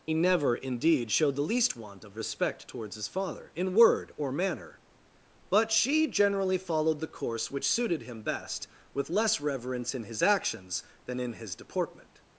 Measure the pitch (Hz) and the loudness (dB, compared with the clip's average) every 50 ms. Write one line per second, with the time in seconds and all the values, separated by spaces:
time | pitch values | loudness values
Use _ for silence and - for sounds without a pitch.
0 | _ - 160 160 170 185 185 165 147 131 120 - - 135 127 117 135 165 165 131 | _ 0 0 2 4 4 4 4 4 2 2 0 -2 -4 -4 2 4 4 4 4
1 | 117 107 - - 160 143 135 135 147 170 233 254 220 - - 123 107 104 98 95 | 2 0 0 2 2 2 2 0 -2 0 0 0 0 -2 -2 -6 -10 -12 -12 -14
2 | 107 101 98 110 110 - - - 180 156 - - - - - 123 110 104 - 107 | -14 -10 -8 -6 -6 -6 -2 -2 -2 -2 -2 -6 -14 -10 -8 -8 -6 -6 -6 -8
3 | 107 - - 190 196 175 117 - - - - 165 185 190 180 214 233 202 131 98 | -10 -6 -4 -4 -2 -2 -6 -8 -12 -10 -6 -4 -2 2 6 8 8 8 8 4
4 | 87 - - - 147 135 131 156 185 190 151 208 - 78 - - _ _ - _ | -2 -8 -6 -4 -2 -2 0 0 0 0 -2 -4 -6 -14 -16 -20 _ _ -20 _
5 | _ _ _ - _ _ _ - - - 190 208 220 220 - - - 240 294 311 | _ _ _ -20 _ _ _ -20 -4 2 4 4 4 4 0 0 0 2 2 2
6 | 311 254 185 196 202 202 202 196 196 185 190 180 185 - 165 156 156 160 156 147 | 2 2 4 4 4 4 4 2 2 2 0 0 0 0 2 4 4 2 2 2
7 | 156 151 - - 143 123 113 113 - - 139 139 - - - 240 247 202 175 143 | -2 -8 -6 -4 -4 -2 -2 -2 -4 -4 -4 -4 -2 0 0 0 2 0 0 -2
8 | 117 120 117 110 107 156 143 107 82 - - - - - - - - - - 139 | -2 -8 -10 -6 -4 -4 -4 -4 -6 -8 -10 -10 -10 -14 -18 -20 -20 -6 -4 -4
9 | 139 - 170 202 226 214 - - 147 147 139 127 117 127 127 123 120 - - 123 | -2 0 0 0 2 2 0 0 -2 -2 -2 -2 -4 -4 -4 -4 -4 -4 -6 -6
10 | 110 104 113 107 165 196 208 185 - - - 101 92 90 - - - - - - | -6 -6 -2 2 4 4 4 2 0 -4 -6 -6 -10 -8 -10 -10 -10 -12 -20 -12
11 | - - 123 127 127 120 110 95 113 101 - - - - - 185 170 - - - | -8 -6 -4 -2 -2 -4 -4 -8 -10 -10 -10 -12 -14 -4 -2 -2 -2 -2 -4 -20
12 | - - _ - _ _ _ | -20 -20 _ -20 _ _ _